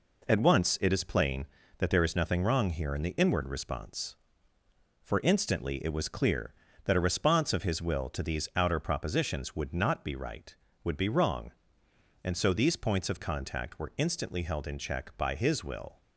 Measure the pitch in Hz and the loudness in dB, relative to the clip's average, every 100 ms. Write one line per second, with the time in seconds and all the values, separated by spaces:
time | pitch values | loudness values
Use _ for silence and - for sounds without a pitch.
0 | _ _ - 107 165 131 85 - 95 95 | _ _ 0 4 6 6 2 0 2 2
1 | - 90 71 67 69 _ _ - 87 92 | 0 0 2 0 -6 _ _ -4 2 4
2 | 85 90 82 90 95 131 98 82 73 71 | 4 2 0 2 2 2 0 -2 -2 -2
3 | 85 - 185 95 67 67 - 62 52 - | -2 2 2 2 -2 -8 -6 -8 -8 -10
4 | - - _ _ _ _ _ _ _ _ | -12 -14 _ _ _ _ _ _ _ _
5 | - 98 - 202 - 90 67 71 - 78 | -2 2 4 2 0 -2 -2 -2 -2 -2
6 | - - 123 67 53 - _ - - 92 | -4 0 0 0 -4 -14 _ -8 2 4
7 | 85 - 151 165 - 90 92 78 85 73 | 4 2 2 2 2 0 0 -2 -2 -2
8 | 64 - 82 78 - 92 87 82 - 76 | -2 -4 -2 -2 -2 0 2 2 0 -2
9 | 76 117 - 71 69 - 71 85 107 160 | 0 -2 -2 -4 -6 -4 -4 0 0 0
10 | - 67 62 55 - - _ _ - 73 | -4 -6 -8 -10 -16 -20 _ _ -4 0
11 | 95 139 143 64 57 _ _ _ _ _ | 0 2 0 0 -8 _ _ _ _ _
12 | _ _ - 85 104 87 143 - - 98 | _ _ -4 2 2 4 2 2 0 0
13 | - 90 - 73 65 65 60 - 78 - | -2 -6 -4 -4 -4 -6 -6 -8 -8 -2
14 | 165 - - 90 82 76 73 71 - 65 | -2 -2 -4 -4 -2 -4 -4 -8 -4 -6
15 | - - 69 71 131 156 - 57 - - | -6 -4 -2 0 0 -2 -6 -8 -10 -18
16 | _ | _